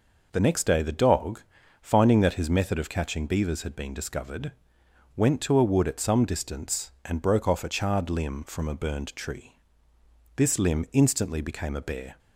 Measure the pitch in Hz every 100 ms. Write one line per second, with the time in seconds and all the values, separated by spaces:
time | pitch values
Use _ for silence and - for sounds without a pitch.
0 | _ _ _ 110 117 170 - 80 76 76
1 | 127 95 82 113 _ _ _ _ - 107
2 | 113 117 92 - 80 90 90 78 76 -
3 | 82 80 76 95 92 76 78 69 69 67
4 | - - 65 80 151 _ _ _ _ _
5 | _ - 110 139 - 139 117 95 85 -
6 | - 113 110 85 - 69 - - - _
7 | - 82 92 107 98 87 92 - 101 101
8 | 87 82 78 69 73 - 76 73 78 73
9 | 71 - - - - _ _ _ _ _
10 | _ _ _ - 139 - 92 78 87 139
11 | 139 - 92 80 76 - 78 71 69 65
12 | 64 - _